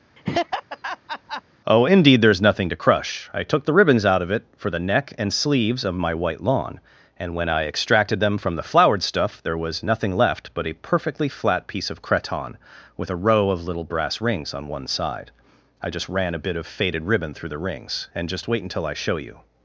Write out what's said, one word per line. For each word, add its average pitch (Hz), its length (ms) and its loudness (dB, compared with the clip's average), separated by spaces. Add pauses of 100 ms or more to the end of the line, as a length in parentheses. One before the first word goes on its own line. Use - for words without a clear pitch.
(1700)
"Oh, 117 200 6
indeed 147 340 8
there's 104 220 6
nothing 101 280 4
to 80 60 -4
crush. - 560 0
I 92 120 -4
took 147 200 -2
the 151 100 0
ribbons 147 300 6
out 95 180 4
of 85 80 -4
it 107 140 0 (140)
for 104 120 -4
the 85 100 -4
neck 98 380 -2
and 101 140 -2
sleeves 127 540 0
of 90 80 -2
my 85 200 -2
white 82 300 -4
lawn, 101 380 -2 (360)
and 87 180 -6
when 85 120 -2
I 78 200 0
extracted 107 520 0
them 104 180 2
from 87 200 -4
the - 120 -10
flowered 151 320 4
stuff - 400 -2
there 82 140 -4
was 82 260 -6
nothing 101 320 0
left 98 400 0
but 82 140 -4
a 78 60 -6
perfectly 156 560 -2
flat - 380 -2
piece - 220 -6
of 80 120 -10
cretonne, 73 560 -2 (400)
with 92 120 -4
a 92 60 -2
row 101 340 4
of 85 140 -2
little 85 220 -6
brass 80 340 -4
rings 107 340 -4
on 73 140 -8
one 71 200 -8
side. 67 440 -6 (500)
I 95 80 -4
just 82 200 -8
ran 90 240 -2
a 80 120 -8
bit 85 120 -2
of 82 100 -8
faded 85 380 -2
ribbon 87 280 0
through 82 160 -10
the 73 80 -8
rings, 76 580 -8
and 87 120 -4
just 90 200 -8
wait 113 160 -2
until 87 240 -6
I 73 80 -6
show 92 220 -2
you." 58 240 -12 (240)